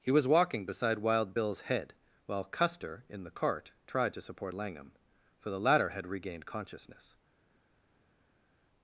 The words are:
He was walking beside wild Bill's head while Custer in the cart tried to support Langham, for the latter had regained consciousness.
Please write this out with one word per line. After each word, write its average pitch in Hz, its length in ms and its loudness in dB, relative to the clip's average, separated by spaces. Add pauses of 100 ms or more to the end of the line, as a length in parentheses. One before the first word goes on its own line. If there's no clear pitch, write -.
He - 80 0
was 135 180 6
walking 151 380 4
beside 113 340 0
wild 110 360 2
Bill's 107 300 0
head 117 300 -2 (320)
while 98 200 -2
Custer 117 640 -2
in 95 160 -10
the 82 60 -10
cart 98 420 -2 (120)
tried 123 300 0
to - 80 -8
support 92 340 -8
Langham, 92 420 -6 (440)
for - 120 -6
the 98 100 -2
latter 117 300 4
had 95 160 -6
regained 90 400 -6
consciousness. - 720 -10 (1700)